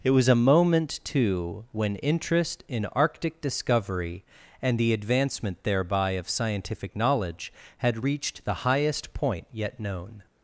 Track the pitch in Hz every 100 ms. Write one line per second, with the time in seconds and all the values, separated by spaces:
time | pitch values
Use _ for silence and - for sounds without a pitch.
0 | 131 135 123 117 123 156 175 165 160 -
1 | - 143 110 92 85 95 113 107 104 101
2 | 143 160 - 170 165 - - 123 104 -
3 | 156 - 160 - 139 - - 117 98 90
4 | 85 90 _ - - - 131 117 117 110
5 | 104 127 139 - 104 87 - 98 90 98
6 | 95 95 90 - 113 104 - - 98 101
7 | 120 135 90 82 - - - _ 123 113
8 | 131 143 - - - 92 127 139 151 147
9 | - - 143 87 - 110 104 - 104 92
10 | 95 104 - _